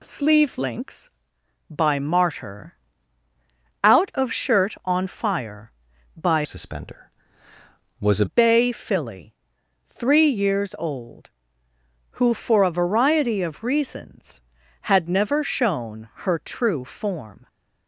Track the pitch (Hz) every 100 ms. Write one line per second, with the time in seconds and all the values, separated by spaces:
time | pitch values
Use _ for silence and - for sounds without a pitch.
0 | - - 285 311 294 - 262 - 262 -
1 | - _ _ _ _ _ _ 151 156 143
2 | 143 180 175 - 107 101 170 _ _ _
3 | _ _ _ _ _ _ _ _ 208 254
4 | 392 - 254 - - 214 196 - - 180
5 | 185 - 214 170 110 104 110 _ _ _
6 | _ - 175 160 151 - - 76 - -
7 | - _ _ _ - - - _ _ _
8 | 104 104 101 - 233 233 247 - - 190
9 | 123 95 110 _ _ _ _ _ _ -
10 | 233 302 311 214 196 196 202 - 165 135
11 | 117 - - _ _ _ _ _ _ _
12 | _ - 247 226 - 214 190 170 175 214
13 | 269 320 247 208 170 - 233 294 285 -
14 | - - - - _ _ _ _ - 190
15 | 165 185 202 294 285 - 240 143 117 107
16 | 110 - - 165 - - 233 151 127 -
17 | 214 170 110 98 120 _ _ _